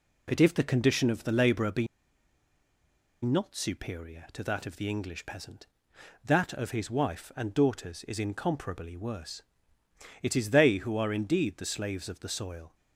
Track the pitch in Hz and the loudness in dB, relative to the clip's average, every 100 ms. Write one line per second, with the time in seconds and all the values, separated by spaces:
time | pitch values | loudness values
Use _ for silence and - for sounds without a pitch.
0 | _ _ - 131 165 - 143 131 127 - | _ _ -6 4 4 4 2 4 4 4
1 | 123 110 - 113 123 110 107 101 113 _ | 2 2 0 4 4 4 0 0 -4 _
2 | _ _ _ _ _ _ _ _ _ _ | _ _ _ _ _ _ _ _ _ _
3 | _ _ 120 151 208 - - 90 - 87 | _ _ 2 2 0 -6 -4 -4 -8 -10
4 | 82 82 82 - 117 101 104 87 101 104 | -10 -14 -14 -8 -4 -4 -6 -6 -4 -2
5 | 92 85 - 90 - - - _ _ - | -4 -10 -12 -12 -14 -18 -20 _ _ -20
6 | - - - 160 - - 117 117 98 120 | -20 -18 2 2 2 -6 -4 -4 -2 0
7 | 127 82 - - 110 120 139 - 90 82 | -2 -4 -12 -8 -2 4 4 2 -12 -12
8 | - 107 104 101 180 143 - 85 85 87 | -8 -4 -4 -2 -2 -2 -6 -10 -10 -8
9 | 113 101 78 - _ _ _ _ _ _ | -8 -8 -10 -14 _ _ _ _ _ _
10 | - - 127 135 107 139 151 98 120 110 | -20 -6 -2 0 4 8 8 6 0 0
11 | 107 107 104 180 127 - 90 - 104 95 | 2 0 2 2 2 -2 -8 -4 -4 -4
12 | - 90 98 - 95 85 80 _ _ | -8 -10 -8 -6 -6 -8 -14 _ _